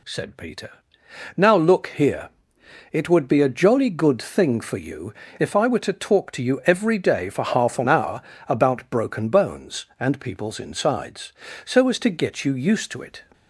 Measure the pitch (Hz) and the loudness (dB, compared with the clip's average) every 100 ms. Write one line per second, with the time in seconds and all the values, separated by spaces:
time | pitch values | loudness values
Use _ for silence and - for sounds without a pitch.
0 | - - 71 - 82 76 - - _ _ | -10 -10 -10 -14 -16 -16 -18 -20 _ _
1 | _ - - - 202 202 160 180 - - | _ -18 -12 2 4 6 6 4 2 0
2 | 139 78 - _ _ _ _ - - 156 | 0 0 -12 _ _ _ _ -20 -8 -6
3 | 156 175 131 147 139 123 190 269 262 160 | 2 2 4 2 2 4 4 4 2 2
4 | 156 120 - - 165 117 - 98 80 78 | 2 2 -2 0 2 0 -4 -8 -8 -12
5 | 95 - - - 160 202 233 233 - 185 | -12 -14 -20 -6 0 2 2 0 -2 -6
6 | - 196 - - 123 139 - 180 214 220 | 0 0 0 -6 -2 2 2 2 2 0
7 | 180 104 92 - 117 131 120 - 127 151 | 0 0 -2 -6 0 2 2 0 2 2
8 | 76 110 - - - 127 131 123 - 120 | 0 -8 -16 -20 -4 0 2 0 -4 -4
9 | 107 - 110 190 151 69 - - - _ | -4 -4 2 2 2 -6 -12 -14 -14 _
10 | 127 135 127 95 107 - 104 - 156 117 | -4 -4 -8 -8 -10 -10 -12 -2 -2 -2
11 | - - - _ - - - 254 262 220 | -8 -16 -20 _ -20 -18 0 2 2 0
12 | 240 165 117 - 139 131 151 220 - - | -2 -2 -4 -2 -4 -2 0 0 -2 -12
13 | - - _ _ | -14 -20 _ _